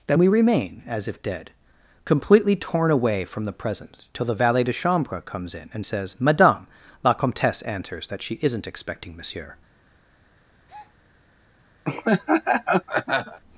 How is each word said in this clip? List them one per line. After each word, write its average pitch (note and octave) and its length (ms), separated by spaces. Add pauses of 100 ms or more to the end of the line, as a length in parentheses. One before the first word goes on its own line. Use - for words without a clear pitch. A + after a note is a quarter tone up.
Then D3 120
we F3+ 100
remain F#3+ 600
as A2 200
if G#2 140
dead, F2+ 300 (540)
completely G3+ 500
torn E3 360
away A2+ 340
from A2 200
the G2+ 80
present - 600
till B2 120
the A2+ 100
valet A#2+ 280
de B2 100
chambre D#3 500
comes F2+ 320
in - 200
and G#2+ 120
says, G2 360
"Madame D3 480 (360)
la A#2+ 100
comtesse - 480
answers F2+ 460
that G2+ 140
she - 200
isn't A#2+ 260
expecting - 480
monsieur." E2 400 (4000)